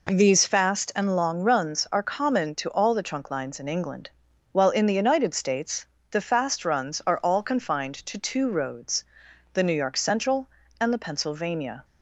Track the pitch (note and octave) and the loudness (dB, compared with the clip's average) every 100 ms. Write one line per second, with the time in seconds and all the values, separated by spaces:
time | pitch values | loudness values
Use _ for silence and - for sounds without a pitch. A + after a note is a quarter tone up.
0 | - F#3+ G3+ F#3 - G3+ F#3 G3+ - - | 0 6 8 6 4 4 2 0 -4 -2
1 | G3+ F#3 E3 E3+ G3+ A#3+ D#3+ D3+ - G3 | 0 2 0 0 2 2 2 -4 -2 -4
2 | G3+ - C#4+ A#3 D3+ D3+ - F#3 A3 A3 | -4 -2 0 2 0 -4 -4 2 2 2
3 | F3+ D3 - C3+ C3+ C#3 C#3 E3+ D#3 C3 | -2 -8 -4 -6 -6 -8 -6 -4 -6 -10
4 | - _ _ _ _ F#3+ F#3+ - G#3+ G3 | -14 _ _ _ _ 4 4 4 2 4
5 | G#3+ D#4+ G#3 - - C3 D#3+ - - _ | 4 4 2 -2 -4 -4 -4 -10 -10 _
6 | _ G#3+ - A#3+ C4+ - F3 C#3+ C3 D#3 | _ -4 2 0 0 -2 -2 -2 -2 -4
7 | - E3+ F3 F#3+ G#3 B3+ - D3 C3+ C#3 | -2 0 2 0 0 -4 0 -2 -2 -8
8 | - G3+ - C4 C4+ F3 C3 A#2+ - - | -12 -8 -4 -2 0 0 -2 -6 -6 -8
9 | - - - - _ F#3+ F3+ D#3 D3 - | -8 -20 -20 -20 _ 0 2 2 0 -2
10 | - A3 C4 C4+ C4 _ _ _ A#3 A#3+ | 0 0 0 -2 -4 _ _ _ -2 -2
11 | - D3 D#3 D3+ E3+ E3 C3 A#2+ - _ | -4 -6 -6 -4 -4 -4 -6 -10 -16 _